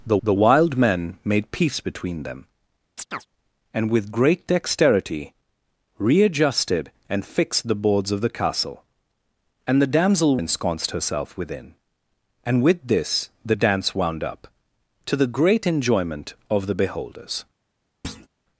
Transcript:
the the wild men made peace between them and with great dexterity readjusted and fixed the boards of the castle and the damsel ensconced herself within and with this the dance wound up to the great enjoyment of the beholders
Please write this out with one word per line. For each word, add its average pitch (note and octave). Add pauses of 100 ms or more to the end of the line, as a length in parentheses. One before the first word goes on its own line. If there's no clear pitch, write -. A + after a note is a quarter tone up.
the A2
the G#2
wild B2+
men F#2
made G#2
peace -
between E2+
them C2+ (1300)
and A2
with G#2+
great C3
dexterity G#2 (640)
readjusted C#3 (180)
and G2
fixed -
the A2
boards G2+
of G2+
the A#2
castle - (840)
and C3+
the C3+
damsel E3
ensconced E2
herself D2+
within D2+ (680)
and B2
with E3
this G#2 (180)
the A2
dance G2+
wound E2
up - (560)
to -
the C3+
great D#3+
enjoyment G#2+ (140)
of G2
the G2+
beholders - (1160)